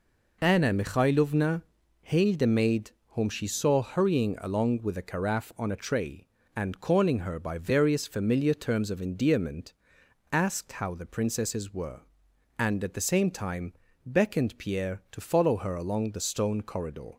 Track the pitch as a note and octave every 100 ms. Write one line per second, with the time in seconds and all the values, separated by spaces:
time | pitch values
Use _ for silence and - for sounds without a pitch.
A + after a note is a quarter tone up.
0 | _ _ _ _ E3 F#3+ C3+ G2 G#2 B2+
1 | C3+ C#3+ D3 D3+ D3+ E3 - _ _ _
2 | - D#3 G3+ F3 B2 A2+ A2+ A2+ A2 _
3 | _ - G#2+ - G2+ - D3+ C#3 B2 -
4 | G3 D3+ G#2+ F#2 G2 G2+ A#2 A#2+ A2 F2+
5 | - F2+ G2 A2 - - A2 F#2+ - B2+
6 | D#2+ D2 _ _ _ - G2 F#2 - F3+
7 | G3 A#2+ F2+ E2 E2 E2 F2 C3+ D3+ D3
8 | - G#2+ G2+ B2+ D3 D3 - A2+ G#2 F#2
9 | F#2 F#2 C3+ C#3 D#2+ D2+ - _ _ _
10 | _ _ _ D3+ F#3+ - - - G2 F2
11 | - - A2+ A#2 A2 A2+ G2+ F#2 D#2+ B1+
12 | _ _ _ _ _ - A2+ G2+ F#2+ G2+
13 | - F#3 G3 - G2 F2+ F2 _ _ _
14 | B2+ D3 G#3 D#3+ A#2 - - F#2+ F#2+ F#2+
15 | _ - - E3 E3 A2 G2 F2 F2 G#2+
16 | A2 G#2+ - - G#2 G#2+ - F#2+ E2 D2+
17 | B1+